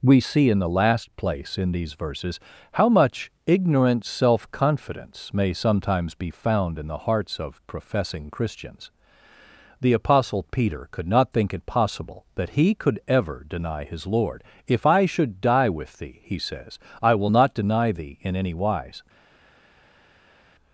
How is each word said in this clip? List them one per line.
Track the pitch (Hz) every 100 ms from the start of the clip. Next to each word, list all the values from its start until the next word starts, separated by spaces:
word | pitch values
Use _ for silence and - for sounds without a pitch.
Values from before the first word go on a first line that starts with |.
We | 127 135
see | - 151 135
in | 101
the | 87
last | 90 110 117 -
place, | - 95 73 71 -
in | 92
these | 87 82
verses, | - 80 - 90 - - - _
how | - 226
much | 208 135 - - _
ignorant | - 180 180 139 127 120
self | - - 123 117 -
confidence | - 143 151 - - - - -
may | 101 98
sometimes | 90 113 101 - 92 85
be | - 87
found | - 113 110 87 78
in | 76
the | 76
hearts | - 110 101 -
of | 76 - -
professing | 87 _ 107 92 82 76
Christians. | - 113 - 64 - - _ _ _ _ - - - _ _
The | 127
apostle | 117 - 139 - 101 -
Peter | - 110 73 69
could | - 87
not | 113 131
think | 120 101
it | 95 -
possible | 123 107 - 85 - _
that | - 107
he | - 175
could | 220 147 107 -
ever | 131 82 65 73
deny | 87 85 76
his | 73 82 95
Lord." | 113 92 62 - - -
If | 120 147
I | 185
should | 190 - 139 92
die | 120 127 123
with | 80 65 -
thee," | 73 -
he | - 87
says," | - 73 - - - -
I | 113
will | 110 104
not | 113 123
deny | - 101 110 117
thee | 87 73 71
in | 95 92
any | 92
wise." | 80 104 92 64 - _ _ _ _ _ _ _ _ _ _ _ _ _ _ _ _ _